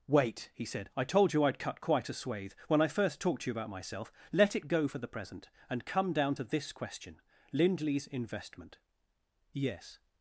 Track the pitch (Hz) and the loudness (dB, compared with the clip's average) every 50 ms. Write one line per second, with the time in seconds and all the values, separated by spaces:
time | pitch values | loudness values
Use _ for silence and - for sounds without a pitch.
0 | _ - 139 147 131 117 - - - - _ - 117 - - 113 98 - _ - | _ 6 6 6 6 4 -2 -8 -16 -16 _ -10 -8 -6 -6 -8 -8 -6 _ -4
1 | 127 131 - 202 202 170 143 151 147 139 127 - - 139 - - - 165 156 127 | -2 4 6 6 6 6 4 4 4 4 2 0 -6 -6 -6 -4 0 2 2 2
2 | - - 139 - - 131 113 101 98 98 - - - - 160 151 160 147 - - | 2 -4 -10 -8 -6 -6 -6 -6 -8 -10 -12 -16 0 2 4 4 4 2 2 0
3 | 202 175 - - - 180 143 - - 131 113 110 110 110 98 92 90 - - 98 | 0 0 0 0 0 0 0 0 -4 -4 -4 -4 -6 -6 -8 -10 -8 -8 -8 -8
4 | 110 - _ - - - - 170 208 202 - 214 151 139 170 165 151 135 - 131 | -8 -10 _ -20 -12 -2 4 4 4 4 4 -4 -2 0 0 2 2 0 -2 -6
5 | 117 - - 117 95 - - - - - _ _ - _ 131 120 - - - 190 | -8 -6 -8 -10 -8 -8 -12 -14 -14 -16 _ _ -8 _ -6 -6 -6 -2 0 0
6 | 190 185 156 156 139 139 139 - 127 104 - 151 143 - - - - - - - | 0 2 2 2 2 2 0 -2 -2 -2 -2 -2 -2 -4 -8 -8 -8 -8 -8 -12
7 | - - 82 _ _ _ _ _ _ _ - 135 165 185 190 143 151 151 139 139 | -14 -16 -18 _ _ _ _ _ _ _ 0 2 2 2 2 0 0 0 0 -2
8 | - - - 127 117 104 - 101 - - - - - - - _ _ _ _ _ | -2 -4 -6 -6 -4 -4 -6 -10 -10 -12 -16 -16 -18 -18 -20 _ _ _ _ _
9 | _ _ _ _ _ _ _ _ _ _ _ 139 139 127 95 80 - - - _ | _ _ _ _ _ _ _ _ _ _ _ -2 -2 -2 -4 -6 -14 -20 -20 _
10 | _ _ _ _ | _ _ _ _